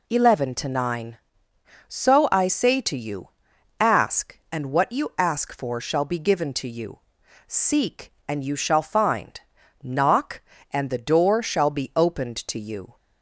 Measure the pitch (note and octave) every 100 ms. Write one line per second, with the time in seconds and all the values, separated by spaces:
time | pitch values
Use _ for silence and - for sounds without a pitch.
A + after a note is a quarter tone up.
0 | _ A#3+ A#3+ F#3 C3+ B2 C#3+ C3 B2 A#2+
1 | A2+ A2+ _ _ _ _ _ - _ -
2 | - C#4 D#4 F#3+ F#3 - B3 C4 - C3
3 | A2 G2 - _ _ _ _ _ A3+ F#3+
4 | G#2+ - - - _ D#3+ C#3 D3 - B3
5 | D4 - F3 D3 - - A#2+ A#2+ - D3
6 | C#3+ F3 D#3 F#3 D3+ C3 B2+ A#2 G#2 G2
7 | _ _ _ - _ - - D4 G3+ -
8 | - _ - D3 C3+ C#3+ - D#3 D#3 G#3+
9 | G3+ A2+ - - _ _ _ _ B2+ C3
10 | C#3 G#3+ - - _ - _ C#3+ C#3 B2+
11 | A2 D#3+ F3+ A3 A3 F3 D3 C#3+ C3+ -
12 | E3+ E3+ B2 A#2 - A#2 G#2+ G#2 F2+ _
13 | _ _